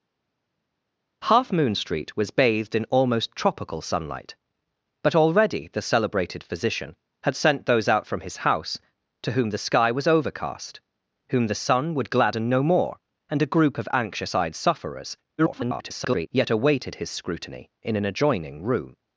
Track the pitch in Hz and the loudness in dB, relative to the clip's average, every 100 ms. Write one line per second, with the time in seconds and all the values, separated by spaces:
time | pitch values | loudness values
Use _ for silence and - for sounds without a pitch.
0 | _ _ _ _ _ _ _ _ _ _ | _ _ _ _ _ _ _ _ _ _
1 | _ _ - 226 262 180 135 101 - 80 | _ _ 2 2 4 2 2 0 -2 -4
2 | - - 104 - 127 110 107 113 110 131 | -4 -4 0 4 4 2 -2 -4 2 2
3 | 131 117 - - 202 - 95 80 - 90 | 4 2 -2 -2 -2 -2 -8 -8 -4 -4
4 | 78 65 - - _ _ _ _ _ _ | -4 -10 -12 -20 _ _ _ _ _ _
5 | 151 165 160 175 220 82 76 107 - 120 | 2 4 4 4 2 -2 -6 -8 0 0
6 | 107 101 87 - - 85 113 - 71 - | 2 0 -2 -6 -8 -2 -2 -2 -10 -14
7 | _ _ - 135 160 143 - 120 107 107 | _ _ -4 2 0 0 2 2 4 2
8 | - 104 92 - 151 95 - - _ _ | 0 -8 -8 -4 -2 -2 -4 -12 _ _
9 | _ _ - 123 113 101 - 131 117 123 | _ _ -4 0 0 -2 0 2 2 2
10 | 151 160 120 - 73 - - - _ _ | 2 2 2 -6 -8 -8 -14 -18 _ _
11 | _ _ _ 127 113 104 - 127 156 151 | _ _ _ 0 0 -2 0 0 2 -4
12 | 113 123 110 110 113 127 147 175 73 - | 0 2 2 2 0 2 4 2 0 -6
13 | _ _ _ 147 143 165 151 123 101 127 | _ _ _ -2 2 4 2 0 -2 -2
14 | 107 - 92 95 82 80 175 160 80 67 | -2 -6 -2 -2 -2 0 -2 -2 -8 -10
15 | 69 - _ - 160 - 120 127 - - | -12 -16 _ 0 0 0 -4 -4 -8 -8
16 | - 107 82 123 117 113 135 156 - - | -2 -2 0 0 2 2 2 0 -4 -10
17 | 85 - - 82 - 65 - _ - 104 | -10 -8 -8 -8 -8 -14 -16 _ -4 -2
18 | 101 95 147 104 73 73 98 113 65 64 | -2 0 0 0 -4 -8 -2 -2 -4 _
19 | _ | _